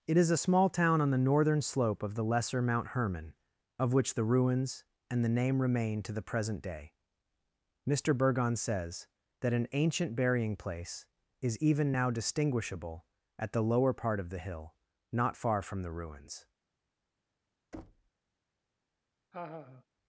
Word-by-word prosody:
It 160 +1 +3
is 175 -1 +6
a 170 - +4
small 185 +4 +4
town 165 -2 +3
on 145 -1 +3
the 130 - +2
northern 150 +3 +4
slope 115 -8 -1
of 105 0 -5
the 115 - -2
lesser 120 +3 0
Mount 120 -1 0
Hermon, 90 - -4 0.4
of 130 0 0
which 135 -3 +2
the 115 - 0
ruins 125 +2 +1 0.3
and 120 -1 +1
the - - +1
name 130 +3 +2
remain 115 -4 0
to 105 - -8
the 110 - -5
present 110 -3 -4
day. 80 -5 -10 0.9
Mister 145 +2 +2
Burgon 125 -2 +2
says, 95 -6 -4 0.3
that 125 -1 0
an 120 0 0
ancient 155 -2 0
burying 125 -5 +1
place 85 -2 -9 0.3
is 120 -4 -2
even 150 -2 +3
now 125 -1 +1
distinguishable 110 - -2 0.3
at - - -7
the 115 - +1
lower 120 +4 +3
part 110 -3 -2
of 90 -1 -8
the 95 - -7
hill, 85 -3 -11 0.4
not 120 +2 0
far 110 -4 0
from 95 -1 -8
the 85 -2 -8
ruins. 80 -4 -12
120 Hz, 150 wpm, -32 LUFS, 105-130 Hz, 0.9 s, is